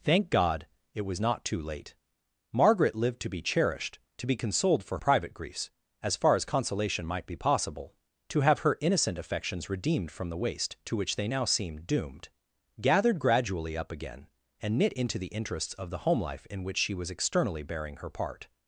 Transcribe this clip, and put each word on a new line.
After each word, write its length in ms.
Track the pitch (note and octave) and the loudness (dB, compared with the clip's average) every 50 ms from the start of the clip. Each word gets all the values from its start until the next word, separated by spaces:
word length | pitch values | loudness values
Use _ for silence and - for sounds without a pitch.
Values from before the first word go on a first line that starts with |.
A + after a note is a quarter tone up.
| _ | _
Thank 280 | D3 D#3+ G3+ G3 - | 4 2 2 4 4
God! 340 | - G#2 F2+ E2+ D#2+ D#2 - _ _ _ _ _ _ | 4 4 4 4 2 -2 -6 _ _ _ _ _ _
it 60 | A2 | -6
was 180 | G2+ F#2+ F#2 F2+ | -2 -2 -2 0
not 260 | G#2+ A#2 A#2 - _ | 2 0 0 0 _
too 160 | - A2+ F2 | -4 -4 -2
late. 320 | D2+ D#2 D2+ D2 - - - _ _ _ _ _ _ _ _ _ _ _ | -2 -4 -6 -6 -8 -16 -20 _ _ _ _ _ _ _ _ _ _ _
Margaret 440 | - A2+ C#3+ G3+ A3+ F#3 D#3 A#2 - | 2 4 6 6 6 6 2 2 2
lived 240 | A2 A#2 B2+ A#2 _ | 2 0 0 -2 _
to 100 | - - | -6 -6
be 140 | F#2+ E2+ D#2+ | -6 -4 -4
cherished, 560 | - - E3 D3+ F#2+ D2 - - - - - _ _ _ | 0 2 2 2 2 0 -2 -8 -10 -10 -14 _ _ _
to 80 | - - | -8 -2
be 100 | B2 C3 | -2 -2
consoled 480 | - - G#2+ F#2+ - - F#3+ E3 A2+ - | 0 0 -2 0 0 4 4 2 2 2
for 140 | - F#2+ | -4 -6
private 360 | E2+ - C#3 C#3 A2+ F2 - - | 0 4 4 4 4 2 -2 -8
griefs, 380 | - D#2+ - - - - - _ _ _ _ _ _ - | -10 -10 -10 -8 -10 -10 -10 _ _ _ _ _ _ -2
as 120 | G#2+ - | -2 -2
far 200 | - - D#3 A#2+ | 4 4 6 6
as 100 | F#2+ - | 4 2
consolation 640 | - - C3+ A#2+ - G2+ G2 G#2+ G2+ - - F2 | 0 0 0 0 0 -2 -2 -2 -2 -2 -4 -4
might 180 | D#2 F2 F2+ - | -4 -4 -4 -4
be 100 | - E2+ | -8 -10
possible; 600 | - - C#3 C#3+ A#2 - - D#2 D2+ C#2+ C2+ _ _ _ _ _ _ _ _ | -2 2 2 2 2 0 -6 -8 -10 -12 -14 _ _ _ _ _ _ _ _
to 120 | - D#3 | 0 4
have 180 | C3+ D3+ D3 - | 6 6 4 6
her 180 | - D#3 A#2+ - - | 4 2 2 2 2
innocent 340 | E3+ G3 E3+ - - F2 | 2 2 2 2 0 -2
affections 500 | E2 E2 - F#2+ E2 - - - F2 E2 | -4 -4 -4 -4 -4 -4 -4 -6 -6 -4
redeemed 440 | - G2 F#2 F#2 D3 E3+ B2 F2 D#2+ | -4 -4 -2 0 0 0 0 0 -4
from 180 | - - F#2+ E2+ | -4 -6 -4 -4
the 80 | E2 | -2
waste 400 | F2 A2+ A2+ D2+ - - - - _ _ | -2 -2 -4 -2 -4 -6 -8 -8 _ _
to 120 | - B2+ | -4 -2
which 180 | G#2 G2 - - | -2 -2 -2 -2
they 120 | - G#2 | -4 -2
now 180 | G#2+ C3 C3+ B2 | -2 -2 -2 0
seemed 420 | - - - G#2 E2 D#2 D#2 E2 | 0 0 -2 -2 -4 -6 -8 -4
doomed, 420 | - D3 C#3+ E2 C#2 C2+ - - - _ _ _ _ _ _ _ _ _ - | 0 0 0 0 -4 -10 -14 -18 -20 _ _ _ _ _ _ _ _ _ 0
gathered 400 | G#2 B2+ D#3 F#3+ G3+ A#3+ G#3+ D#3 | 2 4 4 6 4 4 2 4
gradually 560 | - B2 A#2 B2 B2+ F#2+ G2 E2+ D#2+ D#2+ D#2+ | 4 4 4 4 4 0 -2 -2 -2 -2 -4
up 160 | D#2 E2 _ | -4 -4 _
again, 360 | D#2 C#2+ D2+ C2+ A#1+ C2 - _ _ _ _ _ _ _ | -8 -8 -8 -10 -10 -14 -18 _ _ _ _ _ _ _
and 160 | - G#2 G#2+ | -2 0 2
knit 160 | B2+ F#3+ A#3+ - | 2 2 0 0
into 240 | C3 B2 A2+ - | -2 -2 -2 -2
the 160 | G2+ F#2 - - | -4 -4 -4 -4
interests 400 | G#2+ A2 - F2+ D#2 - - - | -6 -4 -4 -4 -4 -4 -6 -8
of 160 | - F#2+ F2 | -8 -6 -6
the 160 | F2 E2+ - | -6 -2 2
home 160 | E3 F3 B2+ | 2 2 2
life 240 | F2 D2 C#2+ C#2 - - | 0 -2 -6 -8 -10 -10
in 120 | G2+ G2 F2+ | -8 -6 -6
which 140 | F#2+ F#2+ | -4 -2
she 160 | - - - G2+ | -2 -2 -2 -2
was 160 | F2+ F2 F2 | -4 -4 -6
externally 540 | F2+ - - - - F#3 D#3 G#2 E2 D#2 D2+ | -6 -6 -6 -2 0 0 0 0 -2 -4 -6
bearing 340 | D2+ E2+ D#2 D2+ D2+ D2 | -6 -6 -4 -4 -6 -8
her 140 | - - D#2+ | -8 -10 -10
part. 360 | - - F#2+ C#2+ C2 - - _ _ _ _ | -6 -4 -6 -6 -6 -12 -16 _ _ _ _